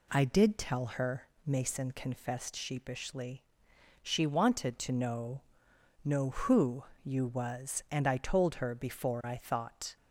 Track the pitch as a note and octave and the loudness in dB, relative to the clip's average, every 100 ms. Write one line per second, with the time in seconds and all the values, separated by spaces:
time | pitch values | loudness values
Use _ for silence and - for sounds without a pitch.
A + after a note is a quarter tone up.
0 | _ C#3+ C3+ F#3 G#3+ G#3+ - B2+ B2 - | _ 2 4 6 6 4 -4 -4 -4 -2
1 | B2+ B2+ - _ - C3 B2+ - C3 - | -2 -2 -10 _ -2 -2 -2 -4 -4 -4
2 | C3+ B2+ - B2 - - - B2+ - B2+ | -6 -6 -6 -6 -6 -10 -8 -8 -8 -10
3 | - C3+ B2 C3 _ _ _ _ - _ | -8 -8 -8 -10 _ _ _ _ -20 _
4 | - - D#3 D3 A3+ A#3+ C3 A#2 - B2+ | -4 2 2 4 4 4 -4 -4 -2 0
5 | B2 A#2 A#2 C3+ _ _ _ _ _ _ | 0 -4 -6 -10 _ _ _ _ _ _
6 | D3 C#3+ C3+ - - B3+ C3 B2+ - - | 0 0 0 -2 4 6 6 0 -14 -14
7 | C#3+ C3 B2+ B2 A#2+ B2 C3+ - - D3 | -4 -2 0 -2 -4 -6 -8 -8 -2 2
8 | C#3 C3 - F#3+ F3+ - B2 A#2+ B2+ - | 2 2 2 4 4 2 -4 -4 -8 -2
9 | C3 A#2+ A#2+ B2 - A#2+ A#2 _ - - | -2 -2 -4 -8 -4 -4 -4 _ -12 -12
10 | _ | _